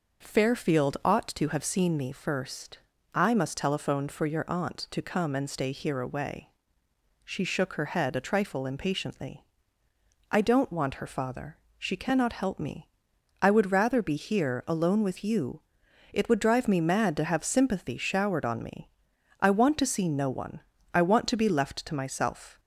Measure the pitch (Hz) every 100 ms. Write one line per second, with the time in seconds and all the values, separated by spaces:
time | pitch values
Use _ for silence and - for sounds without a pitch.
0 | _ _ - - 220 240 - 160 143 -
1 | 175 214 - - 156 151 - 196 180 156
2 | 131 143 - 139 127 - - - _ _
3 | _ - 185 233 151 - 143 147 - 143
4 | 143 - 156 156 - 175 160 - - -
5 | - 185 165 135 143 - 131 135 156 135
6 | 123 143 143 - _ _ _ _ _ _
7 | _ _ - - 175 - 185 - 147 185
8 | 131 131 - 202 202 135 131 139 190 190
9 | 131 - 135 143 _ _ _ _ _ _
10 | _ _ _ 214 220 247 262 170 135 -
11 | - - 131 131 143 - _ _ - 190
12 | - 262 240 - 190 - 147 - - _
13 | _ _ _ _ 196 214 196 190 220 262
14 | 196 147 - 214 143 123 - 165 170 208
15 | 202 - 202 226 131 - _ _ _ _
16 | - - 202 226 220 240 240 185 160 190
17 | 214 160 156 160 - 254 262 185 - 120
18 | - 190 208 165 123 117 - - - _
19 | _ _ _ _ 196 202 262 302 269 -
20 | 180 143 139 123 - - _ _ _ 175
21 | 175 208 - 214 220 147 139 - - 143
22 | 135 - 123 - - -